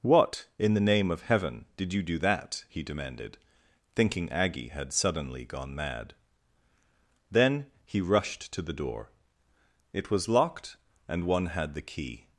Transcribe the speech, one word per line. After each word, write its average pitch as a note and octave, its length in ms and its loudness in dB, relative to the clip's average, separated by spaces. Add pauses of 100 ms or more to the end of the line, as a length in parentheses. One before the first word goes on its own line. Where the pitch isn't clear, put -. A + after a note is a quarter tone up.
"What - 460 4 (100)
in G#2+ 160 4
the G#2 140 4
name G#2 240 4
of E2 100 -2
Heaven D#2+ 440 0 (120)
did F#2 160 -4
you G2 80 0
do E2 160 -2
that?" F#2 500 -2
he - 140 -8
demanded, C2+ 560 -10 (580)
thinking G2+ 360 0
Aggie C#2+ 380 -2
had C2+ 260 -8
suddenly C#2 500 -2
gone C2+ 320 -10
mad. C2 380 -6 (1160)
Then C3+ 400 4 (140)
he - 160 -2
rushed G2 540 2
to - 80 -4
the D#2+ 120 -6
door. A#1 380 -6 (800)
It - 180 -6
was G2+ 200 0
locked C#3 480 0 (280)
and F2 200 -2
one F2+ 220 2
had D#2 260 -4
the D2 80 -8
key - 460 -10 (100)